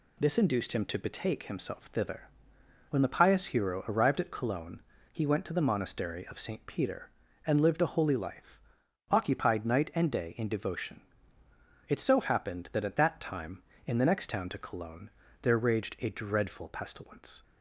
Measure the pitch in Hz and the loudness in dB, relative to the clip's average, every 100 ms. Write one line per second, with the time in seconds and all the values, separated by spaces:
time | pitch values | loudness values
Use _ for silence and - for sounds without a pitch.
0 | _ _ 147 - 196 123 - 113 101 101 | _ _ 2 4 4 2 0 -2 -2 -4
1 | 104 - 190 151 - 98 - - - - | -4 -2 -2 -4 -6 -8 -8 -10 -6 -4
2 | 101 - - - - _ - - _ 143 | -4 -6 -14 -20 -20 _ -20 -20 _ 0
3 | 131 - 180 190 - 120 98 92 - 107 | 0 6 6 6 2 0 0 -2 -2 4
4 | 123 143 - - 120 92 82 98 - _ | 4 2 -4 -4 -4 -4 -8 -14 -18 _
5 | _ - 147 151 - 165 139 104 92 - | _ -4 0 0 0 0 2 0 -2 -4
6 | 87 85 - - - 110 - - 120 87 | -6 -6 -10 -8 -8 -8 -8 -4 -4 -4
7 | - _ _ _ - 147 156 160 156 - | -14 _ _ _ 0 4 4 2 -2 2
8 | 156 127 92 - - - _ _ _ _ | 2 0 -2 -8 -20 -20 _ _ _ _
9 | _ 220 - 98 120 110 113 127 156 165 | _ 2 2 2 2 2 2 2 2 0
10 | 170 113 82 - 110 104 101 87 - - | 0 0 -4 -6 -4 -2 -2 -4 -8 -14
11 | _ _ _ _ _ _ _ _ - 143 | _ _ _ _ _ _ _ _ -4 -2
12 | - 262 - 117 - 90 87 107 101 - | 4 4 4 0 0 -8 -4 -2 -2 2
13 | 156 - - 92 80 95 _ - - 117 | 2 2 -10 -8 -8 -12 _ -12 -2 2
14 | 135 190 - 104 92 - - 90 85 82 | 4 4 0 -4 -6 -8 -10 -10 -10 -12
15 | 101 _ - _ 127 117 120 113 - - | -16 _ -20 _ 2 4 4 2 -2 -6
16 | 113 - 104 104 104 - 82 - - - | -6 -6 0 0 0 -6 -12 -8 -8 -8
17 | - - - - _ _ | -14 -16 -16 -16 _ _